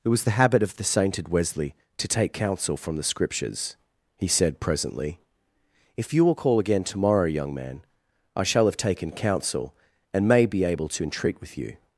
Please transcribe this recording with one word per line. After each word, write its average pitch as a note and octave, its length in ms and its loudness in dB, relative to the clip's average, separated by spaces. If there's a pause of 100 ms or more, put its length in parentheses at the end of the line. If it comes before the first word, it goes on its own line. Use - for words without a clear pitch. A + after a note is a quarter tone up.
"It A2+ 60 2
was A#2 140 2
the A#2+ 80 2
habit A#2 320 4
of G2 140 -4
the G#2 60 -8
sainted G2 460 0
Wesley E2 460 -2 (220)
to - 100 -4
take G#2+ 260 0
counsel F#2+ 440 -2
from D#2+ 180 -6
the D2+ 80 -4
Scriptures," - 760 -4 (400)
he F#2+ 100 -2
said E2+ 320 2
presently: D2+ 600 -4 (760)
"if - 180 -6
you E3 120 4
will E3+ 100 4
call A#2+ 240 2
again G2 240 2
tomorrow, G2+ 420 2
young D2 280 -2
man, C2 300 -10 (520)
I F#2+ 80 -2
shall A2+ 220 4
have G2 120 2
taken F2+ 340 -2
counsel, D#2 640 -4 (380)
and G2 140 2
may A#2+ 180 6
be F#2+ 180 -2
able D#2+ 260 -2
to - 140 -6
entreat D#2+ 380 -4
with - 160 -14
you." A#1 200 -10 (200)